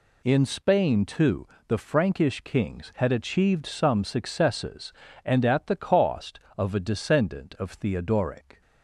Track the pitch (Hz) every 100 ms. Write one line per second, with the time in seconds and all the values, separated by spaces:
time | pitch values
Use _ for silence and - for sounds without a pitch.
0 | _ _ 123 139 135 - - 196 180 110
1 | 101 - 151 87 - _ _ 110 - 147
2 | 190 - 147 - - 135 82 65 - -
3 | 127 123 - - 190 180 - - 151 110
4 | 98 123 - - 156 - - - - -
5 | - - - 127 120 143 - 123 - 180
6 | 92 60 - - _ - 98 101 92 104
7 | - 151 95 71 67 - 95 - 104 92
8 | 87 110 85 73 _ - _ _